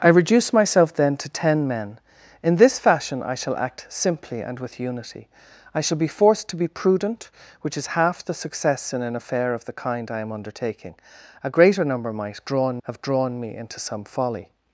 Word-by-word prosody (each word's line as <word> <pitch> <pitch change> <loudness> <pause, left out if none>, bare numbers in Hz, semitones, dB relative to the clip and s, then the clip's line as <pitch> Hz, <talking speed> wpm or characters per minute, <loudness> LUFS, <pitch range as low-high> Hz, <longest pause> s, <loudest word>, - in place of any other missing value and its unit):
I - - +8
reduce 180 +7 +7
myself 190 -7 +5
then 145 -2 +3
to 150 - -8
ten 155 -1 +1
men; 110 -3 -6 0.4
in 165 +1 +3
this 250 +6 +7
fashion 140 - +3
I 125 +2 -4
shall 130 0 -3
act 125 0 -5
simply 155 - -3
and 125 +4 -8
with 125 -1 -11
unity; 125 -2 -8 0.5
I 155 - +1
shall 160 +2 0
be 160 +1 +1
forced 210 +6 +4
to - - -6
be 170 0 -1
prudent, 190 +6 0 0.3
which 150 -1 -5
is 145 - -5
half 170 +1 +1
the 180 - -4
success 150 -4 -2
in 125 -1 -3
an 120 0 -5
affair 125 +1 -2
of 115 0 -7
the - - -10
kind 120 -2 -5
I 110 -1 -5
am 110 0 -8
undertaking; 110 +1 -8 0.5
a - - -4
greater 175 +2 +6
number 125 -4 -3
might, 105 -1 -8
drawn, 130 -2 -1
have 120 -3 -11
drawn 130 -2 -1
me 115 -3 -9
into 115 0 -12
some 110 -3 -6
folly. 120 +1 -5
130 Hz, 200 wpm, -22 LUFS, 120-170 Hz, 0.5 s, I